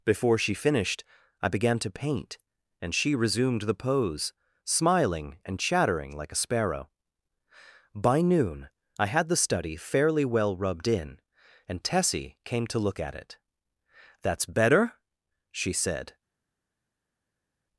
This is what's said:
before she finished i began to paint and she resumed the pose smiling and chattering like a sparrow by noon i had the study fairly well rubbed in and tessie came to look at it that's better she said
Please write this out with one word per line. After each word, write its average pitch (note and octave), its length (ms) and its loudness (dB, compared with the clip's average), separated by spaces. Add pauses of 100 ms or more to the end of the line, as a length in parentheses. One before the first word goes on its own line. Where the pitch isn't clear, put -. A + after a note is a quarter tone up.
before A2+ 320 4
she G#2+ 160 -2
finished B2+ 500 0 (380)
i - 60 -2
began A2+ 320 0
to G#2+ 120 -4
paint C#3 460 -6 (440)
and F2 120 -6
she D3 220 0
resumed A2+ 480 2
the F#2 160 -2
pose A#2+ 540 -2 (320)
smiling G2+ 800 0
and F#2+ 140 -4
chattering F2 560 0
like D2+ 160 -10
a - 100 -4
sparrow F2+ 480 -2 (1040)
by A#2+ 260 4
noon A2+ 480 2 (280)
i G2+ 100 2
had D#3 200 0
the E3 80 0
study D#2+ 400 -2
fairly D3 500 2
well G#2+ 320 2
rubbed F#2 300 -2
in D#2+ 320 -2 (480)
and F2+ 160 -8
tessie E2+ 600 -2
came A#2+ 200 -2
to A2+ 140 -4
look G2+ 200 -2
at C#2+ 140 -6
it - 240 -18 (880)
that's F2 240 -2
better C3 460 4 (580)
she - 200 -4
said D#2+ 440 -4 (1600)